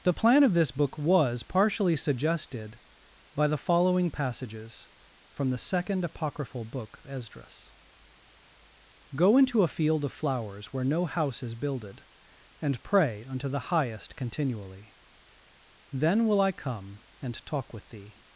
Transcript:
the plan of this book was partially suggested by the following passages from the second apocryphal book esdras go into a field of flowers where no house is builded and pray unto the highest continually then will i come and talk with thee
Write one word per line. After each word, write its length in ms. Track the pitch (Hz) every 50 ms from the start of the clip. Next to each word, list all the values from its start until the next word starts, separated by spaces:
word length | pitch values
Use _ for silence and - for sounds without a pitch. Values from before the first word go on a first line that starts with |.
| _
the 100 | 180 170
plan 300 | - - 226 254 294 294
of 120 | 240 175
this 160 | 170 160 -
book 260 | - 135 147 135 -
was 460 | - 143 156 185 180 143 123 120 120 -
partially 520 | - - 185 202 214 - - 202 180 165
suggested 840 | 139 - 156 135 117 139 156 170 160 - - - 113 110 107 - - - - - - - - - - - - -
by 120 | 143 151
the 100 | 147 151
following 520 | 139 - - 175 175 180 185 180 185 180 170
passages 800 | - - 147 127 123 - 127 110 110 110 110 117 - - - - - - - - - - - -
from 180 | - - 139 131
the 100 | 127 127
second 440 | - - - 180 175 - 196 185 175
apocryphal 640 | 156 - - 160 147 - - 143 - - 127 113
book 380 | 110 123 131 110 - - - -
esdras 640 | 139 139 131 117 - - 123 104 - - - - - - - - - - - - - - - - - - - - - - - - - - - - - - - - - 135
go 220 | 135 170 196 233
into 260 | 269 269 254 - 226 185
a 40 | 156
field 340 | - - 156 151 156 151 143
of 80 | 131
flowers 600 | - - - 143 131 123 113 104 98 104 104 - -
where 100 | 131 127
no 220 | 131 151 170 180
house 360 | 156 - 180 156 139 120 -
is 140 | 131 117 117
builded 480 | 113 143 143 139 123 107 98 104 - - - - - - - - - - - - -
and 220 | 160 143 135 -
pray 420 | - - - 196 165 123 107 104 117 135
unto 200 | 131 127 143 135
the 200 | 131 135 - -
highest 460 | 175 165 139 120 110 107 - - -
continually 800 | - 131 117 - - 147 135 120 107 98 95 92 95 107 - - - - - - - - - - - - - - - - - - - - - 139
then 320 | 131 143 160 196 220 233
will 160 | 220 208 196
i 100 | 196 196
come 500 | 185 - - 135 120 101 95 98 98 101 - - - -
and 140 | - 123 117 - -
talk 260 | - 156 139 127 -
with 180 | - 104 - -
thee 340 | - 104 98 104 - - - - -